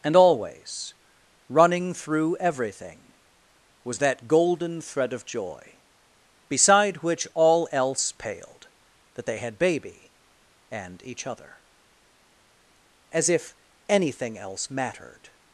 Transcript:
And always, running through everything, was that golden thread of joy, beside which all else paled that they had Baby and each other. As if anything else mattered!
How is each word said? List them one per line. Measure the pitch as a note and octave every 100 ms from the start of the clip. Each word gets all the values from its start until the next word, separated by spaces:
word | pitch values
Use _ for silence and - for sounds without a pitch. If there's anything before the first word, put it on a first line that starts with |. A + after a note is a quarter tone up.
And | D3+
always, | F3 F#3 C3+ F#2+ - - - - _ _ _ _ _ -
running | C3+ E3+ F3 F3+
through | E3+ - D#3 D#3+ F3+
everything, | F3 C#3 A2 - F2+ - - _ _ _ _ _ _ _
was | A#2+ A#2
that | C#3 B2+ A#2
golden | D#3 F3 F3 E3+ E3
thread | - C#3+ B2
of | B2
joy, | - A#2 F#2 C#2 - _ _ _ _ _ _ _ _
beside | C3+ E3+ G3+ G#3 E3+
which | E3+ D#3+ -
all | E3 D#3+ E3 E3
else | C#3 C3 C3+ -
paled | - G#2+ F#2+ - - - _ _ _ _
that | -
they | A#2+ A2
had | A#2 G#2+
Baby | F3+ D3 F#2+ - _ _ _ _ _ _ _
and | A2 F2+ F2+
each | - A#2+ C3+
other. | A#2 - - _ _ _ _ _ _ _ _ _ _ _ _ _ _ _
As | D#3+ D#3+
if | E3 - _ _ _ -
anything | G3+ D#3+ - A#2+ G#2+
else | G2 F#2+ -
mattered! | C3+ B2+ - A#1+ - - _ _